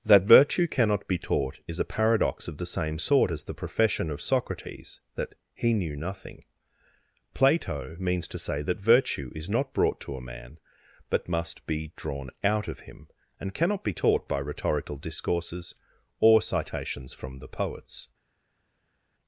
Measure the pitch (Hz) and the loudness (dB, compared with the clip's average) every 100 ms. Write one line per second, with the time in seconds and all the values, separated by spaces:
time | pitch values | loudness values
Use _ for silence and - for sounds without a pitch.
0 | 107 101 98 120 143 - 175 - 110 101 | 6 6 10 8 8 0 0 0 0 0
1 | - 90 - 82 67 - - 82 85 - | -2 -4 0 0 0 -6 -8 -4 -2 0
2 | 110 113 76 - - 76 87 - 78 78 | 2 4 2 0 -10 -6 -6 -2 -2 -4
3 | - 139 98 82 - 80 87 - 110 - | 2 2 2 -2 -6 -8 -4 2 2 2
4 | 85 73 - 131 - 90 - 90 - - | -4 -4 0 -2 0 -8 -8 -12 -14 -18
5 | _ - - - _ - 117 110 82 73 | _ -6 -6 -8 _ -2 2 2 0 -2
6 | 85 101 - 53 _ _ _ _ _ _ | -6 -6 -12 -14 _ _ _ _ _ _
7 | _ _ _ - 135 160 - 73 65 85 | _ _ _ 2 2 4 -2 -6 -6 -4
8 | 92 90 - 90 - 73 76 90 104 123 | 0 0 -2 -6 -4 -2 -2 0 6 4
9 | - - 65 78 80 110 143 - 82 - | 4 -6 -6 -6 -2 -2 -2 2 2 0
10 | - 67 62 58 60 78 _ _ _ _ | -8 -8 -8 -10 -12 -16 _ _ _ _
11 | - 87 - 85 82 - - 78 78 - | -2 -2 0 -2 -2 -8 -4 -4 -4 -6
12 | 80 69 67 _ 101 107 92 71 - 53 | -6 -4 -8 _ 0 0 -2 -8 -12 -16
13 | 76 _ _ _ 95 - 175 202 107 - | -18 _ _ _ -6 0 0 0 -2 2
14 | 123 76 - 71 71 71 85 76 - 73 | 2 2 0 -4 -4 -2 0 0 -2 -8
15 | 80 - - 85 - 87 85 - _ _ | -6 -6 -2 -2 -4 -10 -12 -18 _ _
16 | _ _ 110 110 - 87 78 78 71 - | _ _ 6 6 4 -2 -2 -6 -6 -8
17 | 65 - 67 67 67 - 95 - - - | -10 -10 -10 -10 -12 -6 -6 -6 -12 -12
18 | - _ _ _ _ _ _ _ _ _ | -12 _ _ _ _ _ _ _ _ _
19 | _ _ | _ _